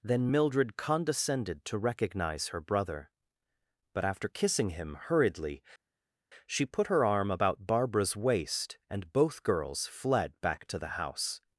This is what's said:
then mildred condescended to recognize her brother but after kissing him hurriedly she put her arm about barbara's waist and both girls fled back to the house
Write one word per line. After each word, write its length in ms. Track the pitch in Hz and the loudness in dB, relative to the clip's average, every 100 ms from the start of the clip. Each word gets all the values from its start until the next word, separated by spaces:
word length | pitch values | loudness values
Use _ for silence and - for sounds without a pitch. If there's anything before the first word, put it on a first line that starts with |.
then 280 | 107 123 123 | 0 2 4
mildred 460 | 143 151 131 123 - | 4 4 4 2 0
condescended 880 | - 160 160 143 - 135 98 78 - | -2 0 0 -2 0 -2 -2 -6 -6
to 120 | 107 | -2
recognize 680 | 117 117 104 98 82 76 - | -2 0 -2 0 -2 -4 -6
her 120 | 85 | -8
brother 500 | 78 101 92 76 71 _ _ _ _ _ _ _ _ | 0 0 0 -8 -12 _ _ _ _ _ _ _ _
but 120 | 98 | -2
after 240 | 95 98 104 | -2 -2 -6
kissing 420 | - 202 - 104 | -2 0 0 -2
him 260 | 80 80 71 | -4 -8 -10
hurriedly 680 | - 165 117 82 78 71 - - _ _ _ _ _ - _ | 0 4 4 2 -8 -8 -14 -20 _ _ _ _ _ -20 _
she 200 | - 139 | -4 -2
put 220 | - 208 | -2 2
her 160 | 165 | 4
arm 260 | 110 101 101 | 4 4 2
about 360 | 92 98 - 95 | 2 2 2 0
barbara's 500 | 113 127 104 98 104 | 0 2 2 2 0
waist 640 | 120 110 73 - - - _ | 2 2 0 -6 -8 -12 _
and 260 | 98 90 | -8 -2
both 300 | 175 226 - | 2 2 2
girls 440 | - 87 69 69 - | 0 0 -2 -6 -8
fled 480 | - 131 127 76 _ | -6 0 0 0 _
back 260 | 87 78 - | -4 -4 -6
to 120 | 87 | -8
the 160 | 80 | -6
house 460 | 80 76 - - - _ | -6 -6 -6 -8 -8 _